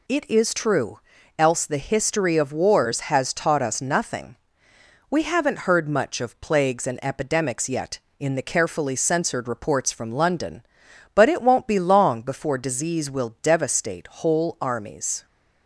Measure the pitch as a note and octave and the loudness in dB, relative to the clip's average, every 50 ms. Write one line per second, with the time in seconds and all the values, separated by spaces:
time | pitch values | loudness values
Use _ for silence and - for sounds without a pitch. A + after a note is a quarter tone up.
0 | _ - B3 D4 - - A3 A3 A3+ - - - - A3+ G3+ D#3 A#2 G2 G#2+ - | _ -2 -4 -4 -2 2 2 2 2 2 -4 -4 0 2 2 2 0 -2 -6 -16
1 | _ _ _ - - _ _ - D#3+ D#3+ E3+ - - - D3+ C#3 - - A3 G#3+ | _ _ _ -20 -20 _ _ 4 4 4 4 2 -2 -4 -4 -6 -2 -2 0 0
2 | - - - F3 F#3 F3+ E3 D#3 D3 C3+ D3 D#3 F3 G#3 G#3 E3 B2 A#2 A#2 - | 0 0 -2 0 0 2 2 2 0 0 -2 0 2 4 4 4 2 0 -2 -6
3 | - - D#3 C3+ C3 - - - - D#3+ D3+ C#3+ B2+ A2+ G2 - C3+ B2+ D3+ G#3 | -4 0 0 0 0 0 -6 -2 0 0 2 2 0 -2 -4 -6 -4 -2 -2 -2
4 | A3+ - - F#2+ C2+ C2+ - _ _ _ _ _ _ _ _ _ _ _ _ _ | -2 -4 -10 -12 -12 -14 -20 _ _ _ _ _ _ _ _ _ _ _ _ _
5 | _ _ C4 D4+ D#4 D4 E4+ F4 C#4+ C#4+ G#3 - - - F3+ E3+ D#3 D3 D3 C3+ | _ _ -2 -2 0 0 -2 0 0 0 -2 -2 0 2 2 2 2 0 -2 -2
6 | A#2 - - - B2+ A2+ - _ - - E3 D3 C#3 C3 B2 B2 - C3+ B2 - | -2 -4 -6 -8 -8 -8 -10 _ -4 0 2 2 2 2 -2 -4 -6 -6 -6 -4
7 | - C#3 C3+ - C3+ B2+ D#3 E3 D#3+ C3+ A2+ - - - C3 A2 F2 - - - | -6 -6 -6 -6 -4 -2 0 0 0 -2 -4 -4 -6 -4 -4 -4 -4 -6 -12 -16
8 | _ _ _ _ C#3+ C#3 C3+ C3 - - - F3 E3 D#3+ - E3+ D3+ C3+ C3+ B2+ | _ _ _ _ -4 -4 -4 -4 -6 -2 0 0 0 2 0 -4 -4 -2 -2 -2
9 | - - F3 E3+ E3+ - - B2+ A2+ A#2+ A#2 _ - - C#3+ C3 - - - - | 0 0 0 0 0 -2 -4 -4 -4 -4 -8 _ -2 0 0 0 0 -4 -6 -6
10 | A#2+ A2+ A2+ C3+ D#3+ F3+ F3+ D#3 G#2+ E2 D#2 A#2 _ _ _ _ _ - - - | -8 -6 -2 0 0 0 0 -2 -6 -8 -10 -14 _ _ _ _ _ -20 -20 -20
11 | - _ _ G3 G#3+ C#4 F4 - A3+ B3 B3+ B3 - - G#3+ G3 F3 F3 F#3+ G3+ | -20 _ _ 6 6 6 6 2 4 2 2 2 2 0 0 0 4 4 6 6
12 | G3 D#3 B2 A2+ A#2+ C#3 C3 - - D#3 C3+ B2+ B2 C3+ B2 B2 D3+ E3+ E3+ E3 | 6 4 2 -2 -6 -8 -10 -4 -2 -2 -2 -2 -2 -6 -6 -4 -4 -4 -4 -4
13 | D3+ C#3 C3+ C3+ B2 A#2 A2 _ - D#3 E3 E3 D3+ B2 - - - A2+ F#2 F2 | -4 -4 -4 -4 -6 -6 -8 _ 2 2 4 4 2 0 -2 -2 -4 -4 -10 -10
14 | - - - - - E3 D#3+ D#3 E3 E3+ - _ C#3 C3 B2 A2+ G2+ G#2 C#2 - | -14 -20 -14 -2 0 2 2 2 0 -2 -4 _ -4 -4 -4 -4 -6 -12 -14 -10
15 | - - - - _ _ _ _ _ _ _ _ _ | -8 -8 -8 -8 _ _ _ _ _ _ _ _ _